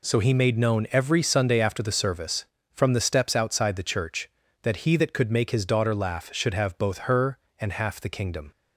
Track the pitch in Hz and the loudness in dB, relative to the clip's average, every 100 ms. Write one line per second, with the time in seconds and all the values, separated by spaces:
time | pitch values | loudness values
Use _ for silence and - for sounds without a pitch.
0 | - 120 113 131 127 113 117 113 110 131 | 0 2 4 4 4 4 2 2 2 0
1 | 131 165 - 139 127 117 110 - 107 - | 2 0 2 2 4 4 2 0 -4 -2
2 | 101 85 80 - - _ _ - 135 120 | -2 -4 -6 -6 -8 _ _ 0 2 2
3 | - 135 123 120 113 - 107 95 - 101 | 2 0 2 -2 -2 0 0 0 -4 -4
4 | 82 - - _ _ _ 120 107 160 165 | -4 -8 -10 _ _ _ -4 -2 0 2
5 | 156 - 120 117 120 117 92 110 110 104 | 2 0 0 2 0 -2 0 0 0 0
6 | 95 85 - - 123 95 101 - 101 92 | -2 -6 -8 -4 -4 0 -2 -2 -4 -2
7 | - 127 135 131 _ _ 104 - 107 - | 0 0 0 -6 _ _ -8 -4 -4 -4
8 | 98 - 95 82 73 _ _ | -10 -6 -6 -6 -12 _ _